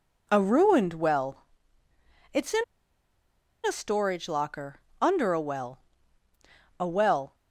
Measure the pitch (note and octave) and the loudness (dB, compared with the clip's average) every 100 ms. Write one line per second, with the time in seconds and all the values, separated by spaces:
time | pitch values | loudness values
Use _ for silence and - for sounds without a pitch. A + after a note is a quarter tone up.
0 | _ _ _ G#3 F#3+ B3+ G4+ E4 F3+ E3 | _ _ _ 0 4 4 6 4 2 -2
1 | D#3+ D3 C3 - _ _ _ _ _ _ | 0 0 -2 -10 _ _ _ _ _ _
2 | _ _ _ C#4 - G#4+ A#4 _ _ _ | _ _ _ -6 -2 -4 -4 _ _ _
3 | _ _ _ _ _ _ G#4+ - - G#3 | _ _ _ _ _ _ -6 -4 -4 -2
4 | G3+ F3 - D3+ D3 - C#3 - _ _ | -2 -4 -4 -4 -4 -6 -14 -16 _ _
5 | D4+ F#4+ G#3+ E3 D3 C#3 B2 C3+ _ _ | 0 2 0 0 -2 -6 -8 -12 _ _
6 | _ _ _ _ _ _ _ _ F3 F3 | _ _ _ _ _ _ _ _ -4 2
7 | G#3+ D3+ C3+ _ _ | 2 2 -2 _ _